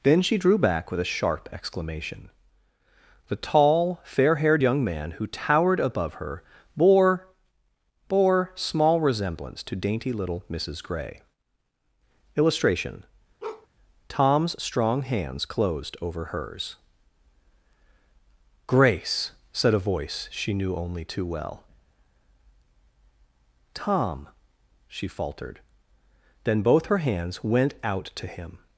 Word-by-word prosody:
Then 150 +6 +7
she 200 +4 +2
drew 190 +2 +5
back 85 - +1
with 90 - -3
a 90 - -1
sharp - - -2
exclamation. 80 -3 -8 1.0
The - - -3
tall, 165 +4 +4
fair 145 +5 +3
haired 155 -1 +4
young 130 +2 +3
man 85 -7 -4
who 110 +5 -6
towered 170 - +3
above 130 - -2
her - - -9 0.3
bore 185 +1 +6 0.8
bore 185 -2 +3
small 165 -3 +2
resemblance 105 - -2
to - - -8
dainty 105 +7 -3
little 95 -5 -5
Missus 85 0 -6
Gray. - - -8 1.2
Illustration: 160 +1 +2 1.0
Tom's 145 +5 +2
Strong 120 +3 0
Hands 90 - -3
Closed - - -3
Over 85 -1 -6
Hers. - - -7 1.9
"Grace!" 130 -5 +4 0.2
said 115 - +3
a 100 -1 0
voice 95 - -4
she 110 - -3
knew 95 -2 -2
only 85 -1 -7
too 95 - -5
well. 85 -3 -8 2.1
"Tom," 70 +2 -2 0.6
she - - -8
faltered. - - -9 0.8
Then 110 -1 +1
both 155 +9 +5
her 205 - +2
hands 90 - -3
went 125 +5 +2
out 100 -4 -4
to - - -8
him. 90 0 -13
125 Hz, 115 wpm, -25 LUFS, -, 2.1 s, Then